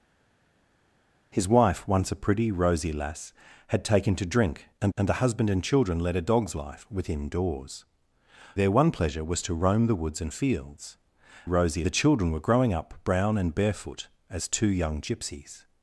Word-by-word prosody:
His 90 Hz, -, 0 dB
wife, 120 Hz, -1 st, +5 dB
once 95 Hz, -2 st, +1 dB
a -, -, -2 dB
pretty, 110 Hz, +2 st, 0 dB
rosy 90 Hz, -3 st, +1 dB
lass, 75 Hz, +1 st, -8 dB, 0.4 s
had -, -, 0 dB
taken 100 Hz, -2 st, +3 dB
to 100 Hz, -, -3 dB
drink, 95 Hz, -, 0 dB
and 100 Hz, -2 st, +1 dB
and 100 Hz, 0 st, 0 dB
the 105 Hz, -, +1 dB
husband 115 Hz, -3 st, +1 dB
and 95 Hz, -3 st, 0 dB
children 125 Hz, -11 st, +2 dB
led 90 Hz, +1 st, -1 dB
a 95 Hz, -, 0 dB
dog's 110 Hz, +3 st, +1 dB
life -, -, -10 dB
within 85 Hz, -6 st, -5 dB
doors. 85 Hz, -7 st, -5 dB, 0.7 s
Their 100 Hz, 0 st, +2 dB
one 140 Hz, +8 st, +6 dB
pleasure 80 Hz, -, -3 dB
was 85 Hz, 0 st, -2 dB
to 85 Hz, -, -4 dB
roam 95 Hz, +7 st, +3 dB
the 110 Hz, -8 st, 0 dB
woods 80 Hz, +2 st, -5 dB
and 80 Hz, -, -6 dB
fields, 75 Hz, -, -4 dB, 0.5 s
rosy 90 Hz, -1 st, +1 dB
the 95 Hz, -, 0 dB
children 100 Hz, -, +4 dB
were 80 Hz, -, -6 dB
growing 120 Hz, -1 st, +4 dB
up 80 Hz, -3 st, -6 dB
brown 100 Hz, +4 st, +2 dB
and 85 Hz, -6 st, -2 dB
barefoot 105 Hz, -1 st, -3 dB, 0.2 s
as -, -, -5 dB
two 110 Hz, -, +2 dB
young 80 Hz, -6 st, -1 dB
gypsies. 70 Hz, 0 st, -8 dB
95 Hz, 175 wpm, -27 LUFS, 80-105 Hz, 0.7 s, one